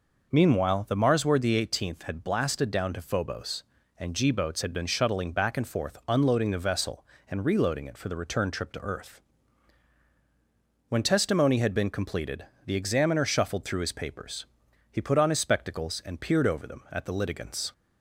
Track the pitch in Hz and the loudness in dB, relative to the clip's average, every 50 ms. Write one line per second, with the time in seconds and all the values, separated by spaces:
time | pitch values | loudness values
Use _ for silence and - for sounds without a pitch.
0 | _ _ _ _ _ _ - 147 180 180 120 92 92 92 95 98 104 - 104 98 | _ _ _ _ _ _ 4 6 8 8 6 6 4 4 2 0 0 -2 0 4
1 | 110 127 156 156 139 147 147 139 123 117 113 110 113 - - - 107 90 80 - | 4 4 4 4 4 4 2 4 4 4 2 2 2 0 -2 -4 -2 -4 -6 -8
2 | - - 85 80 - 92 95 110 135 143 - - 147 107 98 98 92 95 90 90 | -8 -8 -8 -6 -4 -2 -2 0 0 -2 0 -2 -2 0 0 0 0 -2 -4 -6
3 | 85 - - 92 82 - 57 57 - - - - - _ _ _ _ _ _ _ | -6 -2 -2 -2 0 -2 -6 -8 -8 -8 -10 -10 -10 _ _ _ _ _ _ _
4 | 92 90 85 - 131 143 127 98 85 80 78 - - 90 85 87 85 87 - - | -8 -6 -2 0 0 2 2 2 -2 -2 -2 -4 -6 -4 -4 -4 -4 -2 0 0
5 | 127 117 107 95 90 85 85 95 98 113 - 135 120 - - 92 76 71 - - | 2 2 2 -2 -2 -2 0 0 0 0 0 -4 -6 -4 -4 -6 -6 -6 -10 -10
6 | _ - 113 131 143 135 123 117 113 107 98 90 85 98 92 - - - - - | _ 0 2 2 4 4 4 2 2 0 -2 0 0 0 0 0 -4 -6 -8 -10
7 | _ _ - - _ - - 98 98 147 208 214 127 87 78 69 71 67 60 - | _ _ -20 -20 _ -8 -6 -2 0 0 2 2 2 2 0 -2 -8 -12 -14 -10
8 | - 101 87 82 85 - - 120 104 92 - - - - - - - 101 92 - | -8 -6 -6 -6 -6 -2 0 0 0 0 -2 -4 -8 -8 -8 -10 -6 -6 -6 -6
9 | - - - - _ _ _ _ _ _ _ _ _ _ _ _ _ _ _ _ | -8 -16 -20 -20 _ _ _ _ _ _ _ _ _ _ _ _ _ _ _ _
10 | _ _ _ _ _ _ _ _ _ _ _ _ _ _ _ _ _ _ 117 117 | _ _ _ _ _ _ _ _ _ _ _ _ _ _ _ _ _ _ 0 0
11 | 107 - 190 202 - - 202 175 147 139 131 120 117 110 92 104 101 101 - - | 2 4 2 2 4 2 4 4 6 6 6 4 2 2 2 2 0 0 -2 -4
12 | 98 - - 90 78 69 67 - - - _ _ _ - 98 98 95 101 110 131 | -6 -2 -2 -4 -2 -4 -6 -8 -10 -18 _ _ _ -4 -4 -2 -2 0 2 2
13 | 151 165 165 156 139 - - - 101 - - 95 - - 95 90 87 - - - | 4 4 2 2 0 2 2 0 0 0 -2 -6 -4 -4 -4 -2 -2 -4 -4 -6
14 | - 71 - - - - - - - _ _ _ _ _ _ _ _ _ _ - | -8 -8 -8 -12 -14 -12 -12 -12 -12 _ _ _ _ _ _ _ _ _ _ -6
15 | - - 143 147 151 156 160 - - - 110 - - 95 90 90 80 80 - - | -2 2 2 4 4 2 2 -2 2 0 0 0 0 -8 -6 -6 -6 -6 -6 -8
16 | - 92 90 87 - - 160 160 139 107 82 73 - - - - - - - - | -8 -10 -10 -10 -2 0 2 2 2 2 0 -2 -6 -12 -14 -16 -16 -10 -10 -8
17 | - - 92 98 101 87 82 - 58 - - - - - _ _ _ _ _ _ | -6 -4 -4 -2 -2 -2 -4 -8 -10 -10 -8 -8 -8 -8 _ _ _ _ _ _